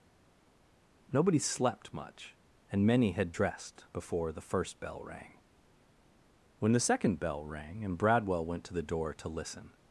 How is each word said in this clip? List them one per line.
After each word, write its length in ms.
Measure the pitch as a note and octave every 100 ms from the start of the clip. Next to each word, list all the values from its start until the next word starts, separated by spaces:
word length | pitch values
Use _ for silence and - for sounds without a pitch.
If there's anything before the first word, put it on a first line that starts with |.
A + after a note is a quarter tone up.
| _ _ _ _ _ _ _ _ _ _ -
Nobody 280 | C3+ F#3 D#3
slept 520 | - - B2 G#2+ -
much, 460 | - - - - _ _ _ _
and 140 | G2+
many 280 | G#2 B2 A2
had 200 | F2+ F2+
dressed 560 | - F#2+ - - - -
before 400 | - - F2 E2
the 80 | D#2
first 400 | - G2 E2 -
bell 240 | - D#2+
rang. 360 | - D#2+ - - _ _ _ _ _ _ _ _ _ _ _ _
When 140 | G#2+
the 80 | A#2+
second 400 | - B3+ - E2
bell 240 | E2+ D2
rang 400 | D2+ D2+ D2+ G#2
and 120 | G#2 E2+
Bradwell 480 | G#2+ A#2 G2+ F2
went 200 | E2 F2
to 100 | -
the 80 | F2
door 320 | D#2 E2 D#2
to 140 | - E2+
listen. 480 | D#2+ D#2 - - _ _